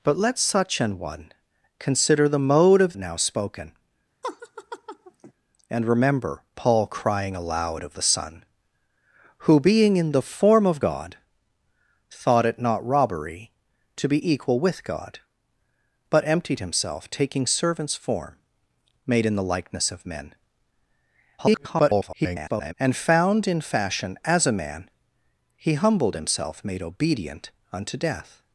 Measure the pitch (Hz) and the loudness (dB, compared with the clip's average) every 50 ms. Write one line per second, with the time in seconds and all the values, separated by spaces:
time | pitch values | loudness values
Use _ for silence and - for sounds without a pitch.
0 | _ 147 147 - 208 240 254 - - - - 196 185 - - - 123 107 98 87 | _ 0 0 2 0 -2 0 0 -2 0 0 0 0 0 -2 -2 -2 -2 -2 -6
1 | 90 76 76 78 78 - - _ _ _ _ _ _ _ _ _ - 143 135 - | -8 -10 -10 -12 -16 -20 -20 _ _ _ _ _ _ _ _ _ -2 -2 0 0
2 | - - 156 143 147 147 147 139 139 135 139 156 175 185 190 190 190 175 - 98 | 4 4 4 4 4 2 2 0 2 4 6 8 8 8 8 6 4 0 -2 -8
3 | 95 87 85 85 - - _ 110 101 98 - - 80 78 _ _ _ _ _ _ | -10 -8 -4 -4 -4 -4 _ -4 -6 -6 -8 -12 -16 -16 _ _ _ _ _ _
4 | _ _ _ _ - 494 - _ 466 _ _ 440 - _ 466 - _ - 403 _ | _ _ _ _ -10 -10 -10 _ -20 _ _ -20 -16 _ -18 -16 _ -20 -20 _
5 | _ 370 _ _ - - _ _ _ _ _ _ _ _ 113 120 113 113 120 117 | _ -20 _ _ -20 -20 _ _ _ _ _ _ _ _ -4 -2 0 2 2 4
6 | 127 139 143 131 113 80 71 - _ _ _ - - 127 117 110 104 - - - | 4 2 2 0 -2 -6 -8 -10 _ _ _ -2 2 4 4 4 2 0 -6 -4
7 | - 113 104 101 98 98 95 90 87 85 82 82 85 85 80 80 - 73 - - | -2 -2 -2 0 -4 -4 -6 -6 -6 -4 -2 -2 -2 -4 -4 -6 -10 -12 -8 -4
8 | - - - - 80 78 82 85 _ _ _ _ _ _ _ _ _ _ _ _ | -2 0 0 -2 -4 -10 -14 -20 _ _ _ _ _ _ _ _ _ _ _ _
9 | _ _ _ _ _ _ _ _ - - 160 147 135 180 214 226 220 208 196 180 | _ _ _ _ _ _ _ _ 4 6 6 6 6 4 6 6 4 4 4 2
10 | 165 156 143 135 - - - - - 208 220 226 208 185 165 143 113 87 73 67 | 0 2 0 0 0 -2 -2 2 4 6 6 6 6 2 2 2 -2 -2 -2 -4
11 | 80 85 - _ _ _ _ _ _ _ _ _ _ _ _ _ _ _ _ _ | -10 -12 -16 _ _ _ _ _ _ _ _ _ _ _ _ _ _ _ _ _
12 | _ _ - - - 135 123 117 113 113 113 - 120 120 110 95 - 120 135 143 | _ _ -20 -4 2 4 4 4 4 2 -2 -2 -2 -2 -2 -2 -2 0 2 2
13 | 135 110 90 78 73 82 82 92 110 _ _ _ _ _ _ _ _ _ _ - | 2 2 0 -8 -8 -8 -10 -12 -16 _ _ _ _ _ _ _ _ _ _ -6
14 | - 139 143 151 - 175 151 123 - - 123 123 160 190 160 - - - 82 78 | -2 0 0 0 0 0 -2 0 0 0 0 2 2 -2 -2 -4 -8 -8 -8 -8
15 | - - - - _ _ _ _ _ _ _ _ _ _ _ _ _ _ _ _ | -10 -14 -18 -20 _ _ _ _ _ _ _ _ _ _ _ _ _ _ _ _
16 | _ _ - 156 143 151 156 175 - - 143 - 101 87 80 - - 92 76 78 | _ _ 2 2 2 2 -2 -2 -2 -4 -6 -6 -6 -6 -6 -6 -4 -4 -8 -10
17 | - - - - 143 131 - 139 131 - - - - 170 170 - 156 147 - - | -12 -14 -4 -4 -4 -2 -2 -4 -2 -2 -2 -2 -2 -2 -2 -4 -6 -8 -8 -8
18 | - - 117 85 71 71 69 _ _ _ _ _ _ _ _ _ _ _ _ _ | -4 -6 -6 -4 -6 -12 -18 _ _ _ _ _ _ _ _ _ _ _ _ _
19 | _ 131 123 117 113 110 104 101 95 92 90 90 87 - - 87 - - 92 87 | _ 0 0 2 2 2 0 0 0 -2 -2 -4 -4 -8 -8 -6 -6 -6 -6 -8
20 | _ 92 82 73 69 76 _ _ _ _ _ _ _ _ _ _ _ _ _ _ | _ -12 -12 -10 -12 -14 _ _ _ _ _ _ _ _ _ _ _ _ _ _
21 | _ _ _ _ _ _ _ - - 214 220 - - - - 165 151 143 - 101 | _ _ _ _ _ _ _ 0 2 2 2 2 0 -6 2 4 4 4 4 2
22 | - - - - - 92 87 87 76 - 117 107 - 76 85 _ 135 131 123 - | 0 -4 -4 -4 -2 -2 -2 -6 -6 -6 -6 -6 -6 -10 -6 _ 0 0 0 0
23 | - - 165 165 175 190 208 220 208 202 175 160 - - - 117 101 95 - - | 2 4 4 4 4 2 2 0 0 0 -2 -4 -4 -2 -2 -2 -2 -2 -4 -6
24 | - 92 95 - - 156 170 175 - 143 110 95 80 73 73 80 92 _ _ _ | -6 -8 -10 -8 -2 0 0 2 2 0 0 -2 -4 -8 -10 -12 -16 _ _ _
25 | _ _ _ _ _ _ _ _ _ _ _ _ - 165 156 143 185 220 226 185 | _ _ _ _ _ _ _ _ _ _ _ _ -2 -2 0 2 2 2 2 2
26 | 135 98 80 78 78 - - - 73 78 - - - 104 92 90 90 82 85 _ | 0 0 -2 -4 -4 -4 -4 -4 -4 -8 -8 -10 -10 -8 -8 -6 -8 -10 -6 _
27 | 147 165 156 113 82 71 73 - - - _ _ _ _ - 95 104 - - 139 | -2 -2 -2 -2 -4 -10 -12 -14 -18 -20 _ _ _ _ -12 -10 -8 -8 -8 -6
28 | - 160 117 73 - - - _ _ _ | -4 -6 -6 -8 -12 -18 -20 _ _ _